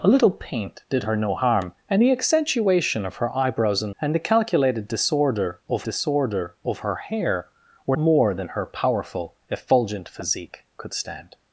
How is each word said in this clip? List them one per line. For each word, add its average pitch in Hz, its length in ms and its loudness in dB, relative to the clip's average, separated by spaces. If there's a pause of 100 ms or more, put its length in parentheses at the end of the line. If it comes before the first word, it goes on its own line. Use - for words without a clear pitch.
A - 40 4
little 254 240 6
paint - 580 -8
did 131 140 0
her 110 140 0
no 107 180 0
harm, 107 400 0 (160)
and 202 120 4
the 254 100 4
accentuation 214 920 0
of 95 120 -6
her 117 200 -2
eyebrows 113 460 2
and 101 180 -6
and 151 140 0
the 160 60 0
calculated 139 680 2
disorder 113 720 0 (100)
of 113 160 -2
disorder 110 720 -2 (100)
of 110 160 -4
her 101 160 -2
hair 123 520 -4 (400)
were 135 80 2
more 151 360 4
than 90 160 -4
her 101 160 -4
powerful 98 680 -4 (160)
effulgent 104 580 0
physique - 560 -8 (140)
could - 160 -12
stand. 85 420 -12 (160)